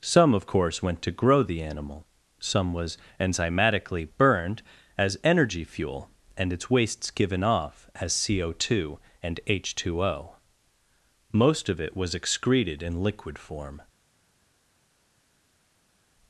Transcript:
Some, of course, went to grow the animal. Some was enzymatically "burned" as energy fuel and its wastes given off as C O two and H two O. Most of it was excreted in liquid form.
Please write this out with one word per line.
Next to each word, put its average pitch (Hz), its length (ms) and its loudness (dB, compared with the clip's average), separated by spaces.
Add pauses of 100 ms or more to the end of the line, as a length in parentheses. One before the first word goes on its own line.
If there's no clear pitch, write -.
Some, 165 320 6
of 98 140 0
course, 87 340 2
went 90 220 -2
to 90 80 -2
grow 131 320 4
the 85 180 -4
animal. 73 460 -8 (320)
Some 92 340 0
was 85 240 -6 (220)
enzymatically 90 960 0
"burned" 107 460 2 (340)
as 98 260 0
energy 131 400 2
fuel 69 460 -8 (260)
and 92 160 0
its 87 200 -4
wastes 123 400 2
given 92 320 0
off 95 500 -2
as 85 180 -6
C 98 300 0
O 85 100 -2
two 80 460 -2 (240)
and 85 240 -4
H - 300 -2
two 87 260 -4
O. 87 360 -4 (960)
Most 127 380 4
of 85 100 -2
it 80 160 -6
was 92 200 -4
excreted 92 680 0
in 85 220 -4
liquid 90 340 -4
form. 71 460 -14 (2500)